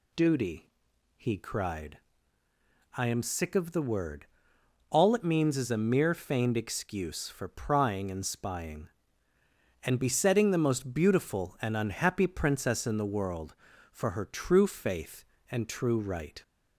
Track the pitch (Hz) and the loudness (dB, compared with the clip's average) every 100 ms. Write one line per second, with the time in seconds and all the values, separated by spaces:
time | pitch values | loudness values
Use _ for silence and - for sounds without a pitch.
0 | _ - 165 151 95 78 _ _ _ _ | _ 2 2 4 0 -6 _ _ _ _
1 | _ _ 123 98 - 110 92 80 76 - | _ _ -4 -4 -4 -4 -2 -4 -10 -16
2 | _ _ _ _ _ _ _ _ _ - | _ _ _ _ _ _ _ _ _ -2
3 | 120 120 117 - 175 196 170 170 135 104 | 0 0 -2 -4 0 0 0 -4 -2 -2
4 | 82 73 - _ _ _ _ _ _ 151 | -4 -8 -16 _ _ _ _ _ _ 4
5 | 190 233 170 160 156 135 117 110 110 127 | 6 4 2 2 2 0 0 0 2 4
6 | 160 170 - 135 123 117 113 - - 101 | 2 0 -2 0 2 0 -4 -8 -6 -6
7 | 85 - - - 95 - - 143 131 98 | -6 -6 -10 -10 -12 -10 0 2 2 0
8 | 98 95 98 - 101 90 80 76 78 _ | -4 -6 -6 -6 -6 -6 -8 -12 -14 _
9 | _ _ _ _ _ _ _ _ - 127 | _ _ _ _ _ _ _ _ -2 0
10 | 127 - 196 190 214 175 151 127 127 131 | 0 2 4 4 4 4 2 0 -4 2
11 | 185 190 - 98 90 - 110 110 107 90 | 4 4 0 -6 -6 -6 -4 -2 -2 0
12 | 175 180 180 - 151 139 131 113 127 107 | -2 2 0 2 0 0 0 -2 -2 -2
13 | 104 104 95 85 78 _ - - _ - | -2 -2 -2 -4 -10 _ -20 -20 _ -6
14 | 117 95 92 - - 180 202 - 110 87 | -6 -4 -8 -10 4 6 6 0 -6 -6
15 | - - _ _ _ 123 110 - 123 113 | -8 -16 _ _ _ -6 -6 -4 0 0
16 | 101 87 76 - _ _ _ | -2 -6 -8 -14 _ _ _